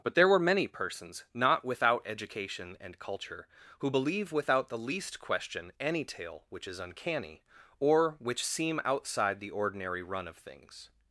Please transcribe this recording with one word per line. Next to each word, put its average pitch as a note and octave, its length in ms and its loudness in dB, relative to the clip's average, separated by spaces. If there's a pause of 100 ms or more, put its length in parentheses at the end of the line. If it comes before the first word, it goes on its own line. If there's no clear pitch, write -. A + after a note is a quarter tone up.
But - 120 -2
there F3 120 8
were G3 120 8
many F3 280 4
persons, - 640 -8
not B2+ 300 4
without B2 420 2
education G2+ 760 -8
and F2+ 200 -14
culture, - 480 -10 (320)
who C#3 120 0
believe D#3 420 2
without C#3 380 2
the A#2+ 100 -6
least C#3+ 400 -6
question F2+ 640 -4
any D#3 240 -2
tale D#2+ 440 -12
which F#2+ 200 -10
is F2+ 120 -10
uncanny F2+ 640 -8 (360)
or D#3 400 6
which A#2+ 260 -4
seem D#3+ 400 -2
outside A2 540 0
the G2+ 120 -10
ordinary F#2+ 520 -4
run F2+ 240 -6
of E2 100 -14
things. - 520 -18 (220)